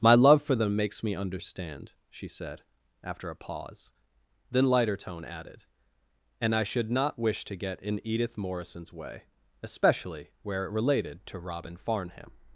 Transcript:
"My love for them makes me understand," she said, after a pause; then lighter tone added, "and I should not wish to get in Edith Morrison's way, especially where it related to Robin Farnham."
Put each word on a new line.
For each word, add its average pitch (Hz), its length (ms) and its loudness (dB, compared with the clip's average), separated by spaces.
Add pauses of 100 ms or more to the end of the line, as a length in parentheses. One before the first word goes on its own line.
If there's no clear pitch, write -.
"My 117 120 10
love 139 260 10
for 139 140 2
them 107 200 2
makes 107 280 -2
me 107 120 0
understand," 90 760 -6 (180)
she - 180 -12
said, 76 360 -10 (400)
after 90 260 -8
a 78 60 -8
pause; - 560 -12 (580)
then 127 160 2
lighter 123 320 4
tone 85 260 -10
added, - 420 -12 (760)
"and 113 140 2
I 110 80 2
should 110 260 -2
not 135 300 0
wish 113 260 0
to 101 100 -8
get 95 280 -6
in 104 220 -4
Edith 113 300 -2
Morrison's 87 560 -6
way, 69 340 -12 (360)
especially 90 720 0 (100)
where 95 240 -2
it 85 60 -8
related 107 560 0
to 95 120 -10
Robin 85 380 -8
Farnham." 98 540 -4 (240)